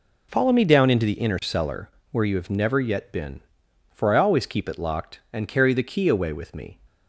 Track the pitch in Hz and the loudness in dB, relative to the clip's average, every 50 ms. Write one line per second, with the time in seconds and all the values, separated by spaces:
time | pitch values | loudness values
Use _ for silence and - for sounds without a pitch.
0 | _ _ _ _ _ _ - 214 247 262 247 240 220 160 151 139 131 131 127 113 | _ _ _ _ _ _ -2 0 2 4 4 4 6 6 6 6 6 6 4 4
1 | 113 107 101 - 117 110 95 85 - - - 90 80 71 62 50 - - _ _ | 2 0 -2 0 -2 -2 -2 -2 -4 -4 -2 -2 -2 -2 -6 -8 -12 -16 _ _
2 | _ _ - 120 107 104 98 92 87 - 101 98 104 113 131 139 131 113 101 98 | _ _ -2 -2 0 0 0 -2 -2 -2 -2 0 0 0 0 0 0 0 -2 -4
3 | - - - 92 76 69 67 69 _ _ _ _ _ _ _ _ _ _ _ - | -4 -6 -8 -8 -8 -6 -12 -14 _ _ _ _ _ _ _ _ _ _ _ -2
4 | 117 104 107 131 180 214 185 131 - - - 107 - 82 78 - 82 80 78 80 | 0 2 4 4 2 2 0 0 -2 -2 -6 -6 -6 -6 -8 -6 -6 -4 -4 -6
5 | - _ - - _ _ - 113 107 - - 135 135 131 127 127 123 - - 196 | -8 _ -20 -20 _ _ -8 -8 -8 -4 0 2 2 2 2 0 -2 -4 -6 -2
6 | 196 170 123 92 90 80 76 73 71 - - 78 55 - - _ - _ _ _ | 0 0 0 0 -2 -4 -6 -8 -12 -12 -12 -14 -14 -14 -18 _ -20 _ _ _
7 | _ | _